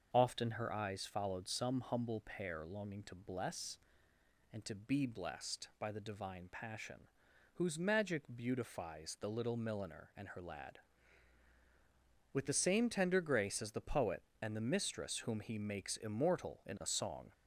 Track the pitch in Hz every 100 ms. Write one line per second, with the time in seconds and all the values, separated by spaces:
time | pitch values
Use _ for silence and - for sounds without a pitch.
0 | _ 123 123 - 120 113 113 107 104 95
1 | - 104 101 92 95 - 123 131 - 120
2 | 117 110 - - 95 80 78 101 101 101
3 | 101 90 98 90 127 - - - - -
4 | _ _ _ _ _ 113 - 101 107 139
5 | 131 110 85 - - - - _ 107 104
6 | 104 104 95 92 90 - 113 110 - 60
7 | - _ _ - - - 175 156 185 220
8 | 196 165 - 120 120 127 113 - 85 78
9 | 80 - 104 110 120 117 113 107 92 76
10 | 78 - 98 92 87 73 65 - _ _
11 | - - - - - - - - _ _
12 | _ _ _ 139 139 139 185 202 233 202
13 | 180 185 160 123 98 - 107 113 - 151
14 | 107 78 _ _ 110 107 113 190 - -
15 | 73 - - 110 - 110 104 101 - -
16 | 107 107 160 175 - - - - 80 -
17 | 101 65 - _